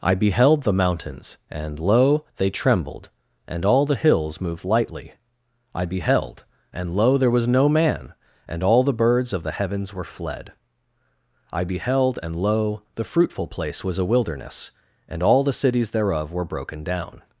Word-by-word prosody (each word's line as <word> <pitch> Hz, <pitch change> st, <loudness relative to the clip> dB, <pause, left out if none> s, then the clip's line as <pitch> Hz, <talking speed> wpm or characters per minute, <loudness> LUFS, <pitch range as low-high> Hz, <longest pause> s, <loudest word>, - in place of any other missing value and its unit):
I 95 Hz, -, +3 dB
beheld 125 Hz, +10 st, +4 dB
the 105 Hz, -6 st, +2 dB
mountains, 90 Hz, -3 st, -2 dB
and, 75 Hz, -1 st, -7 dB
lo, 125 Hz, -, +3 dB
they 95 Hz, -, +1 dB
trembled, 95 Hz, -, -1 dB, 0.4 s
and 85 Hz, 0 st, -6 dB
all 130 Hz, +8 st, +4 dB
the 145 Hz, 0 st, +1 dB
hills 80 Hz, -, +1 dB
moved 85 Hz, -1 st, -5 dB
lightly. 115 Hz, +4 st, -1 dB, 0.6 s
I 90 Hz, -, -2 dB
beheld, 90 Hz, -1 st, -1 dB, 0.3 s
and, 90 Hz, 0 st, -6 dB
lo, 125 Hz, +7 st, +4 dB
there 130 Hz, -2 st, +4 dB
was 120 Hz, 0 st, +2 dB
no 130 Hz, +4 st, +4 dB
man, 155 Hz, +1 st, +1 dB, 0.3 s
and 85 Hz, +2 st, -6 dB
all 115 Hz, +6 st, +6 dB
the 140 Hz, +1 st, +1 dB
birds 120 Hz, +2 st, +2 dB
of 95 Hz, -4 st, -3 dB
the -, -, -4 dB
heavens 100 Hz, 0 st, -4 dB
were 90 Hz, -1 st, -6 dB
fled. -, -, -9 dB, 1.0 s
I 85 Hz, -, -1 dB
beheld, 130 Hz, +8 st, 0 dB
and, 80 Hz, 0 st, -6 dB
lo, 105 Hz, +3 st, 0 dB
the 115 Hz, -, -3 dB
fruitful 170 Hz, +8 st, 0 dB
place -, -, -5 dB
was 95 Hz, 0 st, -3 dB
a 95 Hz, -, +1 dB
wilderness, 105 Hz, -, -1 dB, 0.4 s
and 80 Hz, +1 st, -8 dB
all 130 Hz, +9 st, +5 dB
the 140 Hz, -1 st, 0 dB
cities 125 Hz, -4 st, +3 dB
thereof 85 Hz, -8 st, -1 dB
were 90 Hz, 0 st, -3 dB
broken 80 Hz, -2 st, -8 dB
down." 90 Hz, +1 st, -6 dB
105 Hz, 170 wpm, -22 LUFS, 90-125 Hz, 1.0 s, all